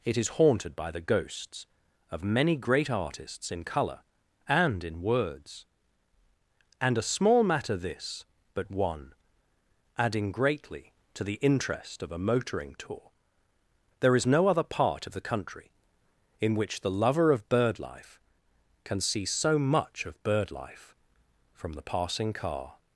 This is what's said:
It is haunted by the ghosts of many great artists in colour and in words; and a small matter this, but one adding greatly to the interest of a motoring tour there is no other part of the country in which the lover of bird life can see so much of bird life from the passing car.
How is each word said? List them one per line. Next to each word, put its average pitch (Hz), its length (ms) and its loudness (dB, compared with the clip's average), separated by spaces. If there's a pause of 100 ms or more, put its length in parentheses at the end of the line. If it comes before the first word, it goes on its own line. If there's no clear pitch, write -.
It 117 140 0
is 113 120 0
haunted 127 460 4
by 82 140 -6
the 85 120 -8
ghosts - 640 -2 (420)
of 82 140 -8
many 127 320 2
great 131 340 0
artists 85 600 -6
in 85 120 -8
colour 87 360 -4 (500)
and 139 340 2
in 82 200 -8
words; 101 640 -2 (1120)
and 127 180 2
a 110 60 0
small 233 400 4
matter 151 340 0
this, - 480 -8 (300)
but 92 160 -4
one 82 420 -4 (840)
adding 107 320 0
greatly 120 640 -2 (180)
to - 100 -8
the 107 120 -4
interest - 680 0
of 78 100 -8
a 85 60 -6
motoring 95 600 -2
tour - 320 -12 (880)
there 127 160 6
is 120 100 2
no 151 220 6
other 165 160 4
part 104 420 -2
of - 80 -12
the - 140 -10
country - 420 -6 (720)
in 107 160 2
which 107 260 -2
the 98 100 -2
lover 139 400 4
of 123 160 0
bird 120 300 4
life - 420 -16 (640)
can 98 160 -4
see 95 260 -2
so 156 340 0
much 143 480 0
of - 160 -16
bird 104 260 0
life - 460 -14 (580)
from 82 200 -10
the 76 160 -14
passing 104 440 -4
car. 67 440 -8 (180)